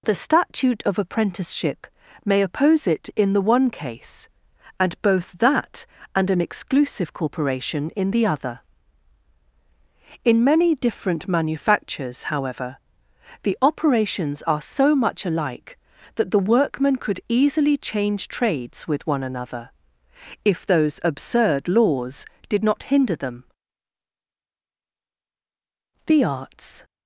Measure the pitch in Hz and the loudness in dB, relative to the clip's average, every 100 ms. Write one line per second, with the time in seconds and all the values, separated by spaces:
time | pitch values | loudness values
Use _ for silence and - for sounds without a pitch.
0 | - 196 - 320 - - 254 226 208 190 | -2 -4 2 2 2 0 0 0 -2 -2
1 | 185 - 208 175 180 - 147 - - _ | -4 -2 -2 -2 -6 -2 -4 -4 -16 _
2 | _ - 202 196 190 - 294 320 - 156 | _ -8 0 2 0 2 4 4 2 -2
3 | - - 202 196 196 247 262 - 143 113 | -2 0 2 2 4 2 2 -2 -10 -10
4 | - - - _ _ _ - _ 185 - | -14 -18 -20 _ _ _ -20 _ -2 0
5 | 208 185 - 175 240 285 - - - - | 0 0 -2 0 2 2 -4 -14 -14 -20
6 | - 190 190 185 170 - - 269 285 - | -4 -2 2 0 0 -6 0 2 2 -2
7 | 170 - 156 - 143 131 - 151 151 - | -8 -4 -6 -2 -2 -2 -4 -4 -4 -2
8 | 190 226 220 151 131 117 _ _ _ _ | -2 0 0 0 -6 -10 _ _ _ _
9 | _ _ _ _ _ _ _ _ _ _ | _ _ _ _ _ _ _ _ _ _
10 | _ - 240 226 247 320 349 294 240 - | _ -2 2 4 4 4 2 2 -2 -2
11 | 190 170 - 170 156 156 - - - - | -4 -4 -2 -2 -2 -2 0 0 0 -8
12 | 131 123 - 147 135 123 127 131 _ _ | -8 -8 -6 -4 -6 -6 -10 -10 _ _
13 | _ _ - - 214 - 277 - 311 240 | _ _ -20 -6 -4 2 0 2 0 2
14 | 214 - 151 143 - 151 - - 277 294 | 0 -2 -4 -4 -2 -2 -4 0 2 2
15 | 226 - 180 165 143 123 - - _ _ | 0 -2 -4 -2 -4 -8 -16 -20 _ _
16 | - - 180 202 190 240 277 - 277 262 | -14 -4 0 0 2 2 2 0 0 0
17 | - 180 _ 233 285 311 294 285 - 214 | -2 -6 _ 2 2 2 2 0 -2 -2
18 | 208 208 - - 233 147 120 - - 147 | -2 -2 -6 -2 -2 -2 -6 -12 -4 -4
19 | - 139 131 127 123 123 117 _ _ _ | -2 -4 -4 -6 -8 -10 -12 _ _ _
20 | _ _ - - 208 180 - 170 151 - | _ _ -20 -2 0 0 2 2 2 0
21 | 170 143 - 240 220 139 156 208 214 135 | -4 -4 -2 2 2 0 2 2 4 2
22 | 123 139 - _ - 202 214 - - 285 | -4 -10 -14 _ -4 0 0 -2 2 2
23 | 254 170 131 120 _ _ _ _ _ _ | 2 -2 -6 -8 _ _ _ _ _ _
24 | _ _ _ _ _ _ _ _ _ _ | _ _ _ _ _ _ _ _ _ _
25 | _ _ _ _ _ _ _ _ _ _ | _ _ _ _ _ _ _ _ _ _
26 | - 311 180 135 135 - - - - _ | 2 2 2 -2 -10 -12 -12 -12 -16 _